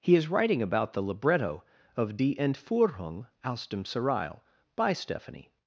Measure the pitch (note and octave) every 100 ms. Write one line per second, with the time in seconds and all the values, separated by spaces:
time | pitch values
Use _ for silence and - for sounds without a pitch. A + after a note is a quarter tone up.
0 | - F3 D#3 F#3+ A3+ D3 G2+ A2 G#2+ -
1 | G2 G2 C#3 E3+ G2 D#2 _ _ _ -
2 | G#2+ G#2 C3+ - C#3+ C3+ - A3+ A3 G#2+
3 | E2+ E2+ A#2 _ C3 A#2+ - G2+ F#2 B2
4 | C3 A#2 D2+ - _ _ _ - A3+ F3+
5 | - - - C#2+ - _